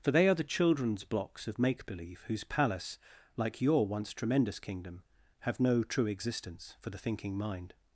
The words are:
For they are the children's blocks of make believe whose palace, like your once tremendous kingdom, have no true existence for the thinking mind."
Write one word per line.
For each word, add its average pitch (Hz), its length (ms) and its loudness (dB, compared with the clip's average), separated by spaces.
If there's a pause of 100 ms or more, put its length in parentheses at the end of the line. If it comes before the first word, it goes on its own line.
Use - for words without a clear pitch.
For 143 100 2
they 170 160 6
are 190 80 4
the 160 80 -4
children's 135 600 2
blocks - 440 -4
of 107 120 -6
make 123 260 2
believe 87 420 -10
whose 110 160 -2
palace, 107 540 -2 (400)
like 110 240 -2
your 135 240 4
once 104 280 -4
tremendous 120 460 0
kingdom, 90 440 -10 (380)
have - 180 -4
no 123 240 4
true 113 240 0
existence 101 720 -6
for - 100 -8
the 95 80 -10
thinking 101 400 -4
mind." 95 360 -6 (220)